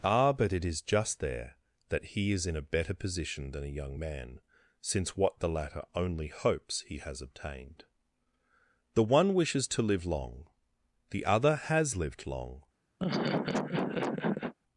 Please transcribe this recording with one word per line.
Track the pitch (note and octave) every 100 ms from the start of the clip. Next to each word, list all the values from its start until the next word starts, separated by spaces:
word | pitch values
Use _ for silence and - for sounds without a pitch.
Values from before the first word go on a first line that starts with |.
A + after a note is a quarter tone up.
Ah, | F#2+ A2+ C3+
but | C3+ G#2+
it | F#2
is | F2 D#2+
just | - G#2 G#2+ -
there | D2 A#1+ A#1+ _ _ _ _
that | D#2
he | - - G2+
is | G2 F2
in |
a | D#2
better | C#2+ D#2+ D#2+
position | F#2 G2 F2 D2+ - C#2
than | C#2+
a | C#2+
young | C#2+ C#2 C#2
man, | D#2+ C#2+ B1 A#1 _ _ _ _
since | - G2+ F2+ -
what | F#2+ -
the | F2
latter | D#2+ D2 - -
only | F2 F2+ E2 D2+
hopes | - A#2+ E2 - -
he | - D2+
has | D#2 C2+
obtained. | C#2 - D#2 C2+ C2 D#2+ - _ _ _ _ _ _ _ _ _ _
The | -
one | A2 C#3 G3
wishes | F#3 D#3+ C#3 -
to | -
live | A2 G2
long; | F2 D2+ B1 B1 - _ _ _ _ _ _
the | G2+
other | - G#2+ C#3+
has | D#3 - D#3+ D3+
lived | F2+ D#2+ -
long. | - C2 B1 C2 _ _ _ _ F#3 - - - - - - - - - - - - - - - _